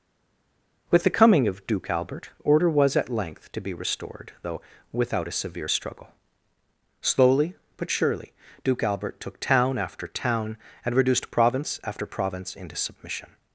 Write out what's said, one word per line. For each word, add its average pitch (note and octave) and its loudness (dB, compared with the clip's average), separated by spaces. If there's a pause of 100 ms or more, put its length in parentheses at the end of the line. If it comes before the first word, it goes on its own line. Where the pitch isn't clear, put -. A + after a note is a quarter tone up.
(880)
With E3+ 6
the F3 4
coming F#3 6
of G2 -2
Duke G2+ 0
Albert F2+ -4 (100)
order D#3+ 4
was D3 4
at - 0
length G2 -6
to - -6
be G2 -6
restored, - -8 (100)
though E2+ -4 (300)
without A2+ -2
a - -8
severe E2+ -6
struggle. - -6 (840)
Slowly C3+ 2 (200)
but E3+ -8
surely C3 -2 (300)
Duke C3 0
Albert G#2 -4
took - -12
town C3 2
after F2+ -6
town A2 -4 (280)
and A#2+ -2
reduced B2+ 2
province A#2+ 0
after G#2 -6
province F#2 -6
into F2 -10
submission. - -10 (240)